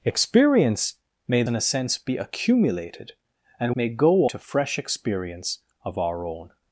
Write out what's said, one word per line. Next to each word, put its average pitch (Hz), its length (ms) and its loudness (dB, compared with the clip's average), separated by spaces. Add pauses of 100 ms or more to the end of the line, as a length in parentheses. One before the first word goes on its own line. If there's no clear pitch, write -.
Experience 226 920 4 (320)
may 123 180 2
in 117 100 -2
a 113 40 -2
sense, 127 360 -2
be 131 220 -6
accumulated, 110 920 -2 (460)
and 120 180 -2
may 120 140 0
go 147 380 4
to - 100 -2
fresh - 400 -4
experience 92 840 -6 (240)
of 92 140 -6
our 87 300 -4
own. 82 260 -10 (180)